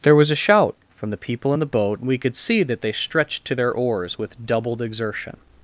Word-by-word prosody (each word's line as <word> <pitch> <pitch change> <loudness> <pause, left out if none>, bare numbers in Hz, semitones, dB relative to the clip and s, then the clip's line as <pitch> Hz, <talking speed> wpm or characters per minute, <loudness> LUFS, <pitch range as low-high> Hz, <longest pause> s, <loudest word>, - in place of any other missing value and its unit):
There 150 +1 +8
was 150 0 +6
a - - +2
shout 205 +7 +5 0.2
from 105 - -8
the 105 - -6
people 130 +3 -3
in 145 - +1
the 155 - 0
boat, 105 -7 -1
and 125 - -8
we 130 -1 +1
could 125 -1 -3
see 225 - +4
that 120 -8 -5
they 110 - -2
stretched 150 +6 -1
to 135 - -2
their 125 -1 +1
oars 115 -8 -2
with 115 +2 -10
doubled 120 +1 -2
exertion. 110 -2 -5
125 Hz, 245 wpm, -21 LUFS, 115-150 Hz, 0.2 s, There